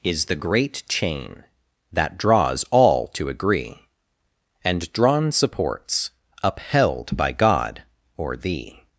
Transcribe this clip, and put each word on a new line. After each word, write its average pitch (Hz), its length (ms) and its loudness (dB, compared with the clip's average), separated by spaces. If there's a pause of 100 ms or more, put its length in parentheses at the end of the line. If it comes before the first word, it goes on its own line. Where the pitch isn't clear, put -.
Is 85 220 -2
the 92 100 -2
great 98 540 -2
chain, 69 540 -4 (500)
that 85 240 -2
draws 90 540 2
all 82 380 4
to - 200 -6
agree, 69 520 -4 (840)
And 90 280 -2
drawn 147 400 2
supports, - 760 -4 (320)
upheld 95 760 0
by 71 160 0
God, 67 500 2 (340)
or 67 200 -6
thee? 73 480 -6 (140)